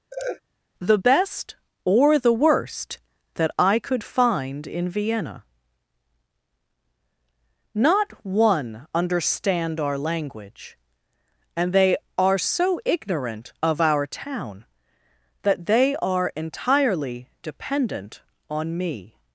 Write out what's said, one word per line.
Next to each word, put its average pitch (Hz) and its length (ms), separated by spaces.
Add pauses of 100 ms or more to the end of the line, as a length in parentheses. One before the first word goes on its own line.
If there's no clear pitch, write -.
(800)
"The 202 200
best 262 600 (280)
or 277 340
the 240 140
worst 226 640 (360)
that 160 240
I 196 200
could 233 240
find 147 640
in 175 220
Vienna. 185 560 (2250)
Not 339 520
one 165 680
understand 170 880
our 143 160
language, 143 800 (800)
and 175 160
they 190 240 (200)
are 190 220
so 349 460
ignorant 127 680 (100)
of 160 200
our 151 260
town 131 580 (800)
that 175 240
they 254 300
are 185 380
entirely 160 960 (120)
dependent 151 800 (260)
on 160 280
me. 131 400 (180)